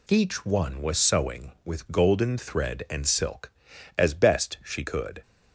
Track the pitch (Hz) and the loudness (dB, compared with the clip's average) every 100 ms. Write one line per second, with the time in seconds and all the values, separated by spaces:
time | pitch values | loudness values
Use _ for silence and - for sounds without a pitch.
0 | - 214 190 - 101 101 76 67 76 - | 2 2 2 -2 0 0 0 -2 -2 0
1 | - 85 65 60 65 _ - 80 - - | 2 2 0 -8 -16 _ -10 -8 -4 2
2 | 90 98 117 123 - - 65 65 - 71 | 4 4 0 -2 -4 -4 -4 -6 -8 -4
3 | 69 - - - - _ _ - - - | -2 -2 -2 -6 -20 _ _ -20 -10 0
4 | 87 78 101 78 - - - - 67 76 | 0 6 4 4 -4 -10 -10 -10 -6 -6
5 | 53 - _ _ _ | -6 -12 _ _ _